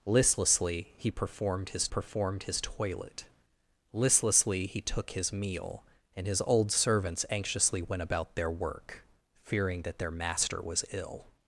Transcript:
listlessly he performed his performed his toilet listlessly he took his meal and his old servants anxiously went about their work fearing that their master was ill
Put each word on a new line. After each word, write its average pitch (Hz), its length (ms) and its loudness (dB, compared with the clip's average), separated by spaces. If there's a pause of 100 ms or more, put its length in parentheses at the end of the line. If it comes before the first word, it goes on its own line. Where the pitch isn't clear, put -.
listlessly 92 920 4
he 113 140 0
performed 98 580 -4
his - 180 -2
performed 98 560 -2
his - 180 -4
toilet - 640 -6 (680)
listlessly 107 760 4
he 101 160 -6
took - 300 -2
his 92 200 -2
meal 95 540 -4 (300)
and 95 100 -4
his 98 160 0
old 110 300 4
servants 92 580 2
anxiously 101 540 0
went 95 180 -4
about 82 320 -2
their 82 160 0
work - 560 -6 (340)
fearing 92 440 -2
that - 160 -8
their 85 100 -2
master 85 500 -2
was 82 320 -4
ill 85 360 -8 (200)